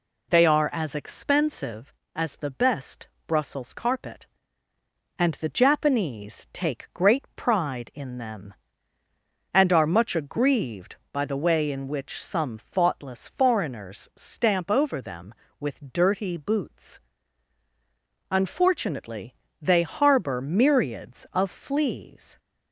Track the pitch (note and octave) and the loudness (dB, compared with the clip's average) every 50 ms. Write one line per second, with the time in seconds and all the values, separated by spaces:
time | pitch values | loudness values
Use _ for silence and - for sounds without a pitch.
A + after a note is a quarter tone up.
0 | _ _ _ _ _ _ - E3+ E3+ D#3+ D3+ D3+ D3+ - - E3 D#3+ D3 - D3 | _ _ _ _ _ _ 4 6 6 6 6 4 2 0 0 -4 -4 -2 -4 -6
1 | _ - - - - - C#4 D4 D4+ D#4 - - - B2 G#2 A2 B2 - _ _ | _ -6 -8 -8 0 2 2 2 2 0 -2 -4 -6 -6 -6 -10 -12 -16 _ _
2 | _ _ _ E3 E3 D#3 - _ - C#3+ C3 _ A#3+ C4 G#3+ C#3 - - - _ | _ _ _ -4 -4 -4 -4 _ -6 -6 0 _ 2 2 2 0 -4 -8 -8 _
3 | - _ _ _ _ - D#3+ D3+ D3 - - C#3 B2 - - - - A#3+ C4 - | -14 _ _ _ _ 0 0 0 0 -2 -8 -8 -8 -8 -12 -4 -2 -2 -2 -2
4 | - A#2+ - - - _ _ _ _ _ _ _ _ _ _ _ _ _ _ _ | -6 -14 -14 -14 -20 _ _ _ _ _ _ _ _ _ _ _ _ _ _ _
5 | _ _ _ - F3 E3+ D3+ - - D3+ _ - B3 C4+ D4 - - D4 C4+ A#3 | _ _ _ 0 0 0 0 -2 -6 -4 _ 4 4 4 4 2 2 2 2 2
6 | F#3+ D3 A#2 G#2+ G#2 - - - - _ - - F#3 D#3 A#2+ _ - _ _ - | 0 -2 -4 -8 -10 -12 -12 -14 -16 _ -8 -4 -2 -2 -2 _ -12 _ _ 2
7 | F3+ G3 B3 C#4 - _ _ - - C4 A3+ F#3+ D#3+ C#3+ C3 B2 A#2+ - _ D3+ | 4 4 4 4 -2 _ _ -4 0 2 2 2 2 -2 -2 -4 -8 -10 _ -8
8 | C#3 B2+ B2 B2 A#2 A2 G#2+ G#2+ A2+ G#2 - _ _ _ _ _ _ _ _ _ | -8 -6 -6 -6 -6 -6 -8 -8 -10 -14 -16 _ _ _ _ _ _ _ _ _
9 | _ _ _ _ _ _ _ _ _ _ - F#3 F#3+ E3+ F3+ E3 D#3 D3+ F3 G#3+ | _ _ _ _ _ _ _ _ _ _ 4 4 4 6 4 4 4 4 2 2
10 | A#3 - - E3 D3 C#3 - A3 B3+ C#4 C#4 A#3 D3+ B2 A2 F#2+ F2+ - - _ | 2 2 -2 -4 -4 -4 -2 0 2 2 2 0 -2 -4 -6 -10 -12 -16 -20 _
11 | _ _ - C#3+ C#3+ C3+ C#3 C#3 D3+ E3+ E3 D#3+ D#3 D3 C#3 C3+ C3+ C3 D3 C#3 | _ _ -4 -4 -2 -2 -2 0 2 2 2 2 0 -2 -2 -4 -4 -4 -6 -6
12 | - - - - - - - F3 D#3 B2+ A2+ A2 _ _ - F#3+ F3 F3 - _ | -6 -6 -8 -8 -6 -2 -2 -2 -2 -2 -4 -10 _ _ 0 2 2 2 2 _
13 | - C3+ A#2+ - - - _ - C4 B3+ A#3+ G#3 E3+ C#3+ B2 A2 G2+ F2+ G2 - | -10 -12 -10 -10 -12 -14 _ 2 2 4 4 2 0 -4 -6 -8 -10 -10 -10 -12
14 | - - _ - - - - - - A3 G3+ F#3+ E3+ - G#3 C4 D4+ C#4 E3 C#3 | -12 -12 _ -10 -6 -6 -2 0 2 2 2 0 0 0 2 2 2 0 -2 -6
15 | A2+ G2+ F2+ E2+ F2 G2 A#2 _ _ _ _ _ D3 D3 - - D3 C3 _ F3 | -6 -8 -10 -10 -12 -14 -16 _ _ _ _ _ -6 -6 -6 -6 -18 -6 _ 2
16 | F3 F#3+ G3+ - A3 F#3 F3 D#3+ - - A3 G#3+ C#3+ - _ - - - - - | 4 4 2 0 -4 -4 -4 -4 -2 0 0 0 -2 -4 _ -14 -12 -12 -12 -14
17 | _ _ _ _ _ _ _ _ _ _ _ _ _ _ _ _ _ _ _ _ | _ _ _ _ _ _ _ _ _ _ _ _ _ _ _ _ _ _ _ _
18 | _ _ _ _ _ _ F#3 F#3+ F#3+ F#3 - - F4+ F4+ E4+ - - G#3 D3 A#2 | _ _ _ _ _ _ 0 0 0 0 2 2 4 4 4 2 -2 -4 -4 -4
19 | - A2 A2+ G#2 F#2+ - _ _ _ _ _ _ D3+ D#3 F3+ F3 E3+ - - - | -6 -8 -8 -8 -10 -12 _ _ _ _ _ _ 0 2 4 4 2 0 0 4
20 | C#4+ C#4+ C#4 B3 E3 - B2+ B2 C3 C#3+ E3+ G3+ B3+ D4 D4 B3+ E3+ B2+ A2+ F2+ | 4 6 6 4 2 0 -4 -4 -2 0 2 2 4 4 4 2 2 0 -4 -8
21 | F2+ - - - - - - F#3 G3 F#3+ - - - - C4+ D4 D4+ C4 D#3+ A2 | -10 -12 -12 -12 -14 -4 -2 -2 -2 -2 -4 -16 -6 -4 -2 0 0 0 -2 -6
22 | - - - - - - - _ _ _ _ _ _ _ | -10 -16 -16 -14 -12 -12 -12 _ _ _ _ _ _ _